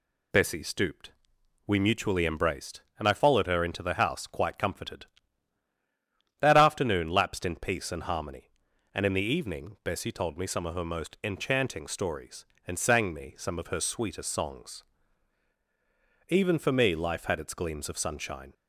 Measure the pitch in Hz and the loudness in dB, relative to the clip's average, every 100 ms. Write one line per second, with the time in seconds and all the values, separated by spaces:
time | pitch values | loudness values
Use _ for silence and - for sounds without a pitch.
0 | _ _ _ 101 87 85 - - 92 - | _ _ _ 2 2 -2 -8 -2 -2 -2
1 | - _ _ _ _ _ - 104 101 117 | -20 _ _ _ _ _ 0 2 2 2
2 | 110 92 82 78 82 67 - - _ - | 0 0 0 2 0 0 -12 -18 _ 0
3 | 104 101 147 123 92 87 85 - 87 85 | 2 4 4 4 2 0 0 -2 -6 0
4 | 92 67 - - 85 - 101 - - 87 | 0 -2 -10 -2 -2 0 -4 -4 -14 -14
5 | - _ _ _ _ _ _ _ _ _ | -20 _ _ _ _ _ _ _ _ _
6 | _ _ _ _ 143 151 151 - 131 92 | _ _ _ _ 8 10 10 6 2 2
7 | 80 92 90 - 92 82 - 87 - 85 | 4 2 2 -2 -6 -4 -4 -4 -4 -6
8 | 80 82 73 65 _ _ _ _ _ - | -4 -4 -6 -14 _ _ _ _ _ -2
9 | 101 95 104 160 123 73 78 - - 85 | 0 0 0 -2 -4 -8 -10 -10 -8 -6
10 | 120 - 87 78 95 101 87 87 85 82 | -6 -4 -6 -4 -6 -4 -4 -4 -4 -6
11 | 78 - 110 95 - 135 131 - 76 - | -8 -8 -8 -6 -4 -2 -2 -6 -10 -6
12 | 92 71 69 - _ _ - 90 - 117 | -4 -6 -12 -20 _ _ -10 -4 4 4
13 | 101 76 67 - - 85 - 85 - - | 4 -4 -12 -8 -6 -6 -4 -4 -4 -4
14 | 107 82 76 - 76 65 - - _ _ | -4 -4 -6 -4 -4 -8 -16 -18 _ _
15 | _ _ _ _ _ _ _ _ _ _ | _ _ _ _ _ _ _ _ _ _
16 | _ _ - 185 185 160 - 131 113 80 | _ _ 0 2 4 2 2 4 4 4
17 | 85 80 - 82 76 - 85 76 - - | -2 -2 -2 -2 -4 -6 -4 -4 -8 -6
18 | 85 73 - 69 69 _ | -6 -6 -10 -10 -14 _